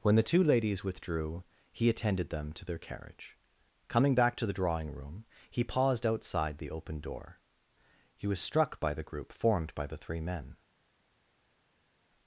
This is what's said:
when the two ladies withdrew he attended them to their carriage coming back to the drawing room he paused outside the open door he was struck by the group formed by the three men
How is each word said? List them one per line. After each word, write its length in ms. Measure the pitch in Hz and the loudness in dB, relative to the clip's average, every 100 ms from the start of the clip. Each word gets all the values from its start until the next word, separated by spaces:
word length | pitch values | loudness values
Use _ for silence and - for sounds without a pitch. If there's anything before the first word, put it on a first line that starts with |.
when 140 | 104 | 6
the 80 | 107 | 6
two 200 | 110 175 | 6 4
ladies 400 | 160 123 107 98 | 6 4 2 0
withdrew 600 | 95 - - 82 78 85 - _ _ | -2 -6 -4 -2 -2 -6 -12 _ _
he 160 | - 117 | 2 2
attended 440 | 110 113 92 82 | 4 0 0 -2
them 220 | 78 76 | -4 -6
to 120 | - | -8
their 140 | - 85 | -8 -8
carriage 580 | - - - - - - _ _ _ _ _ | -8 -12 -12 -18 -20 -20 _ _ _ _ _
coming 280 | - 143 | 2 4
back 200 | 127 123 - | 6 4 2
to 100 | 104 | -2
the 60 | |
drawing 380 | 98 90 82 78 | 0 0 0 -4
room 340 | 71 69 90 - - - | -8 -10 -12 -14 -20 -8
he 140 | - | -4
paused 420 | 117 131 135 123 | -2 2 2 2
outside 520 | 113 110 - 90 78 73 | 0 0 0 0 -2 -4
the 140 | 78 | -6
open 300 | 80 - 78 | -6 -6 -6
door 380 | 73 62 - - _ _ _ _ _ _ _ | -6 -8 -10 -20 _ _ _ _ _ _ _
he 100 | _ | _
was 160 | 101 95 | -2 0
struck 380 | - 156 151 - | 2 2 0 0
by 160 | 78 | -4
the 80 | 76 | -2
group 280 | 78 73 69 | -6 -8 -8
formed 440 | - 113 98 82 | 0 2 2 -2
by 100 | - | -4
the 120 | 71 76 | -6 -8
three 240 | - 82 | -6 -6
men 360 | 82 87 69 - _ _ _ _ _ _ _ _ _ _ _ _ _ _ _ _ | -4 -6 -8 -16 _ _ _ _ _ _ _ _ _ _ _ _ _ _ _ _